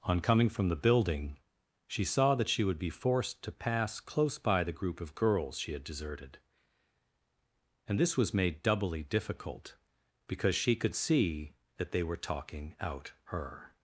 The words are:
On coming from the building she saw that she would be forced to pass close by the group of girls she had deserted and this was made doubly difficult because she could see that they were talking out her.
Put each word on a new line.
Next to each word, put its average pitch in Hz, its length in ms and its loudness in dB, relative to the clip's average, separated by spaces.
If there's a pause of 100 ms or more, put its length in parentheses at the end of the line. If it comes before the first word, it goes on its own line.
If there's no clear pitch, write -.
On 90 160 2
coming 113 320 6
from 95 180 0
the 85 80 2
building 78 600 2 (500)
she - 160 -4
saw 135 320 2
that 117 120 0
she - 160 0
would 92 140 0
be 87 120 -2
forced 127 520 -2
to - 100 -8
pass 113 480 -2
close - 380 -2
by 95 260 2
the 82 80 -2
group 85 280 -4
of 80 160 -8
girls 95 420 2
she - 140 -6
had 69 120 -6
deserted 73 540 -10 (1500)
and 101 80 2
this 170 180 2
was 110 160 2
made 90 300 2
doubly 98 400 0
difficult - 760 -6 (520)
because 95 260 0
she 120 220 2
could 104 180 0
see 82 600 0 (240)
that 87 120 -4
they 90 140 0
were 82 120 -2
talking 76 640 -8
out 76 340 -8 (100)
her. - 500 -10 (100)